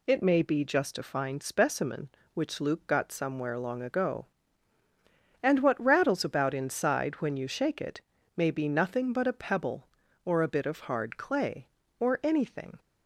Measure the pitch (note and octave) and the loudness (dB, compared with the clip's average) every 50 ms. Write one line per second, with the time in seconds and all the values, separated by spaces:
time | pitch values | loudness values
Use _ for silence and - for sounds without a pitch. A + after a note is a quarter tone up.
0 | _ - C4+ B3+ - F#3 F3 E3+ D#3+ - D#3 D3 C#3+ C#3 - C#3 C#3 - - B2+ | _ 2 2 4 4 4 4 4 4 2 0 -2 0 0 0 -2 -2 -2 -8 -10
1 | B2 - - C3+ C3+ C3 C3+ D3 - - - - A3 D4+ - - E3 B2+ A#2 - | -10 -6 -6 -4 -4 -4 -6 -8 -8 -2 2 2 2 2 2 -4 -4 -4 -4 -8
2 | D3+ - _ _ _ _ _ E3+ D#3 - - - C#3+ C#3+ D#3 E3+ _ - D3 C#3+ | -12 -14 _ _ _ _ _ -4 -4 -4 -4 -4 -2 -2 -2 -2 _ -2 0 0
3 | - - - - C#3 C3+ C3+ C3 B2 B2 A#2+ B2 B2 A#2+ A#2+ B2 B2 B2 - F#3 | 0 -4 -6 -6 -6 -6 -4 -4 -4 -4 -4 -4 -4 -6 -6 -6 -8 -4 -2 -2
4 | F#3+ D#3+ B2+ A2+ - _ _ _ _ _ _ _ _ _ _ _ _ _ _ _ | -2 0 -2 -6 -10 _ _ _ _ _ _ _ _ _ _ _ _ _ _ _
5 | _ _ _ _ _ _ _ _ - C4 C#4+ C4 C4 C#4+ B3 - A#3 C4 C#4+ F4 | _ _ _ _ _ _ _ _ 4 4 4 6 6 4 4 4 4 6 6 6
6 | F#4 C4+ F#3+ - - D#3 - D3 C#3 C3+ C#3 C3+ C3 C3 - - - D3+ C#3 B2+ | 6 4 4 2 0 0 2 2 2 2 0 -2 -4 -4 -4 0 0 2 2 2
7 | C3 D3 - - E3 D3+ C#3+ C3+ C3 C3+ - - C4+ D#4 - - - - - - | 0 -2 -4 -4 -4 -2 -2 -2 -4 -6 -4 -2 -2 -2 -2 -4 -8 -8 -8 -12
8 | _ _ _ _ _ _ _ - E3+ D#3+ D#3 D#3 D3+ D3 D3 D#3 F#3 F#3 - B3+ | _ _ _ _ _ _ _ 0 0 0 2 0 -2 0 2 2 2 2 0 -2
9 | B3+ B3+ A#3 B3+ B3 B3+ B3 _ - - G3 F#3 - B2+ A#2 C#3 - _ _ _ | -2 0 0 0 0 -2 -2 _ -4 -2 -2 -2 -2 -4 -6 -6 -12 _ _ _
10 | _ _ _ _ _ F3+ F3 E3 D#3+ D#3 - D3 C3 D3 D#3+ - - - B2+ A#2 | _ _ _ _ _ 0 2 2 2 2 0 0 -2 -2 -6 -6 -6 -4 -4 -4
11 | A2 A#2+ - - - - C4 C#4+ A3+ A#2 - - - _ _ _ _ _ _ _ | -4 -6 -8 -12 -6 -4 -2 -2 -2 -2 -4 -8 -16 _ _ _ _ _ _ _
12 | A#3 B3 C4 - - D4+ D#4+ D4+ A#3 - _ - - - - - _ _ _ _ | 0 0 0 0 0 0 2 2 0 -2 _ -14 -14 -14 -16 -20 _ _ _ _
13 | _ | _